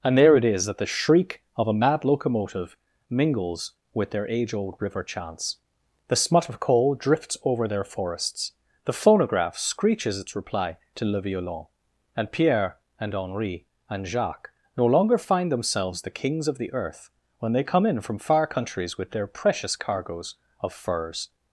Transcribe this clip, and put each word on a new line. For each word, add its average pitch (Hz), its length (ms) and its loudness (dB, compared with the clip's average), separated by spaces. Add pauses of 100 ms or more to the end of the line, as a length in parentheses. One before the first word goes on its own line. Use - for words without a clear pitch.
And 131 140 4
there 151 180 10
it 120 100 4
is 95 200 2
that 101 120 -6
the 104 80 -4
shriek - 560 2 (140)
of 110 120 0
a 107 60 2
mad 131 300 2
locomotive 113 720 -2 (340)
mingles 120 640 -2 (200)
with 104 180 -2
their 104 160 -4
age 113 260 -2
old 98 260 -6
river 95 240 -6
chants; - 540 -10 (500)
the - 80 0
smut - 340 2
of 117 100 -12
coal 135 360 4
drifts - 480 0
over 117 240 0
their 101 160 -2
forests; - 680 -6 (320)
the 143 80 -2
phonograph 117 680 4
screeches 202 580 -2
its - 180 -12
reply 92 440 -6 (160)
to 120 100 -6
le 101 160 0
violon; 90 460 -6 (480)
and 107 160 -4
Pierre 113 460 2 (240)
and 107 120 -4
Henri 95 540 -6 (220)
and 98 180 -6
Jacques 104 440 -6 (260)
no 123 80 4
longer 190 320 6
find 180 340 0
themselves 95 520 -2
the - 120 -10
kings 147 320 -2
of 135 120 -2
the 120 140 -6
earth 98 380 -8 (280)
when 113 120 -2
they 131 140 2
come 180 200 2
in 170 140 0
from 101 200 -6
far 156 280 2
countries 98 500 -4
with 95 140 -8
their 104 160 -4
precious - 480 -2
cargoes 90 640 -6 (240)
of 95 120 -4
furs. 85 580 -6 (220)